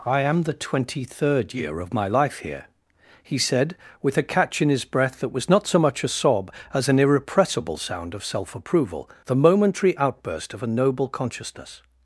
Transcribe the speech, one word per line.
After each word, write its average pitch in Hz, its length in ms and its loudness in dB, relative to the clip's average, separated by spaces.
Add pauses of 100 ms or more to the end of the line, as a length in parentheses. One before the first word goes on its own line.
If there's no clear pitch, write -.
'I 135 160 2
am 151 220 2
the 156 100 -2
twenty 135 500 -4
third 139 500 -2
year 78 260 -6
of 87 140 -6
my 104 140 -2
life 127 320 0
here,' 71 260 -10 (560)
he - 160 -6
said, 131 380 0 (260)
with 139 160 0
a 151 60 2
catch - 380 0
in 151 80 4
his 135 140 0
breath 131 360 0
that 127 100 -4
was 127 180 -6
not 196 200 4
so - 100 2
much 151 260 2
a 147 40 -4
sob 110 440 0 (220)
as 135 160 0
an 135 80 6
irrepressible 139 800 2
sound 87 380 -8
of 101 100 -12
self 98 300 -6
approval, 98 540 -2 (160)
the 127 100 0
momentary 190 640 4
outburst 104 580 -4
of 104 80 -8
a 120 40 -4
noble 131 400 0
consciousness. - 760 -10 (220)